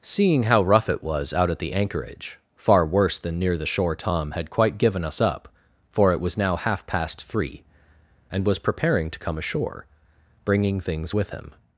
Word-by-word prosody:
Seeing 175 -10 +3
how 110 -2 +5
rough 105 +4 +5
it - - -1
was 75 -3 -3
out 90 -1 +2
at 80 - -5
the 80 - -5
anchorage 100 +2 -4 0.2
far 85 - +6
worse 95 +2 +2
than 85 0 -5
near 90 -1 +1
the 80 - -6
shore - - 0
Tom 80 -5 -3
had 80 0 -6
quite 110 -2 +2
given 100 -5 +2
us 80 -1 -4
up, - - 0 0.4
for 100 -3 +4
it 85 - -1
was 90 -1 -3
now 95 -4 +1
half - - -2
past - - -3
three, - - -5 0.7
and 95 0 -2
was 100 -2 +2
preparing 80 -1 0
to - - -6
come 85 -2 -6
ashore, 80 - -4 0.6
bringing 100 -1 +2
things 80 +1 -5
with 105 -1 -1
him. - - -12
90 Hz, 195 wpm, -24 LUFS, 80-100 Hz, 0.7 s, far